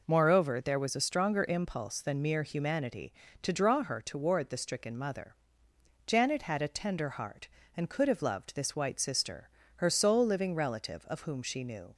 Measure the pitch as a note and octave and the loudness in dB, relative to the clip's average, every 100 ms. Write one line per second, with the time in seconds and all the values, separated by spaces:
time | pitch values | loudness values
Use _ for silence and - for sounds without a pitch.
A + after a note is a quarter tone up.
0 | - D#3+ D#3 F#3+ D3 B2 - C#3 C3+ C#3 | 4 6 8 6 6 0 0 0 0 -2
1 | - F3+ G3 G3+ - F3 F3 - G#2 - | 0 0 2 0 0 0 -2 -4 -6 -6
2 | - C#3 D3 D#3 D3 D3 D3 D#3+ B2 G#2 | -2 -2 0 0 -2 -2 -2 -2 -4 -8
3 | C#2 - - - - F3 G3+ C#4 B3 A2+ | -12 -16 -20 -6 -4 2 4 4 0 -6
4 | - C#3+ D3+ F3+ C3+ B2+ - B2 A2+ A#2 | -6 -2 0 0 -2 -6 -6 -8 -6 -6
5 | C#3 A#2 - _ _ _ _ _ _ _ | -6 -8 -12 _ _ _ _ _ _ _
6 | - A3+ B3+ D4+ - D3+ D3 - G#3+ F3+ | 0 2 4 0 -2 -2 -2 -4 -4 -2
7 | D3 - G#2 - - - _ - E3+ - | -4 -4 -8 -10 -20 -20 _ -6 -4 2
8 | C#4 A3 C3+ G2 - - C#3 D3+ C3+ - | 2 4 0 -2 -6 -6 -4 -2 -4 -2
9 | - C3 - E2 - _ _ - F3 - | -2 -2 -4 -8 -14 _ _ -2 0 4
10 | G#3 A3+ A#3+ F#3+ F#3+ D#3+ C#3+ A2+ - E2+ | 6 6 4 2 0 0 -2 -2 -6 -10
11 | - D3+ - C3+ A#2+ C3 B2 G#2+ F2+ | -8 -6 -4 -6 -6 -6 -6 -8 -12